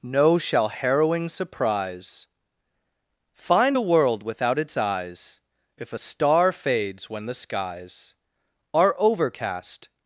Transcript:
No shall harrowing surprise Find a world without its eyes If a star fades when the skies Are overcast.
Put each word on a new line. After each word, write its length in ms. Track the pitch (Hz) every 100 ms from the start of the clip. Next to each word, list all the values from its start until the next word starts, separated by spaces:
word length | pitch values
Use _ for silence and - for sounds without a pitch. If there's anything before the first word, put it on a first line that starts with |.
No 360 | 127 135 151 170
shall 300 | - 131 107
harrowing 600 | - 127 139 160 165 165
surprise 960 | - 180 - 120 104 95 90 92 - - _ _ _ _ _ _ _ _ _ _
Find 440 | _ - 180 262
a 60 | 269
world 420 | 202 165 135 110
without 340 | 104 110 123 135
its 200 | 156 131
eyes 640 | 104 95 90 87 - - _ _ _ _
If 160 | 123
a 60 | 113
star 560 | - - 147 160 185
fades 560 | - 143 120 101 95 -
when 160 | 107
the 80 | 110
skies 800 | 127 - 101 92 87 90 - - _ _ _ _ _ _
Are 200 | 156 190 185
overcast. 920 | 214 202 139 - 110 90 - - - _